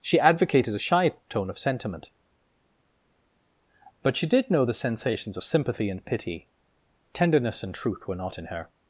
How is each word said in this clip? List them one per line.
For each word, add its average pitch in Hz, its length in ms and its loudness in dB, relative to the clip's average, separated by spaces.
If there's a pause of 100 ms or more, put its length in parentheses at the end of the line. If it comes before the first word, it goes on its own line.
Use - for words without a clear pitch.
She - 180 2
advocated 143 540 4
a 104 60 -4
shy 175 320 2 (180)
tone 95 220 -4
of - 80 -12
sentiment; 120 500 -4 (1900)
but 131 120 2
she - 120 -2
did 247 240 2
know 143 140 4
the 117 100 0
sensations 117 640 -4
of - 80 -6
sympathy 123 460 0
and 92 160 -6
pity; - 440 -6 (640)
tenderness 151 500 2
and 95 100 -8
truth - 360 -6
were 92 80 -4
not 92 200 -6
in 85 100 -10
her. 82 260 -10 (180)